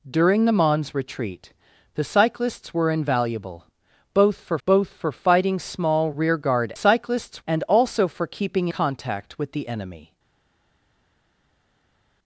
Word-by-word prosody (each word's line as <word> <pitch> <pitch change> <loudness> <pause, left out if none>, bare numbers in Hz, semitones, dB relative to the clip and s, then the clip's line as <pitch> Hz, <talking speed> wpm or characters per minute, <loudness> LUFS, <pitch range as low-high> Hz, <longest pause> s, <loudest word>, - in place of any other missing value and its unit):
During 180 - +4
the 230 - +4
Mons 155 -7 +2
retreat 130 -9 -7 0.4
the 150 - -2
cyclists 235 +7 +1
were 165 -1 +1
invaluable, 120 - -2 0.5
both 200 0 +5
for 165 - -4
both 195 0 +4
for 160 - -5
fighting 185 +5 +2
small 160 -3 -1
rearguard 145 -6 0
cyclists 240 +3 +1
and 160 0 -1
also 220 -2 +3
for 170 +2 -5
keeping 190 0 -3
contact 135 -10 -4
with 145 -1 -6
the 145 -4 -6
enemy. 90 -9 -10
160 Hz, 120 wpm, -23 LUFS, 135-195 Hz, 0.5 s, both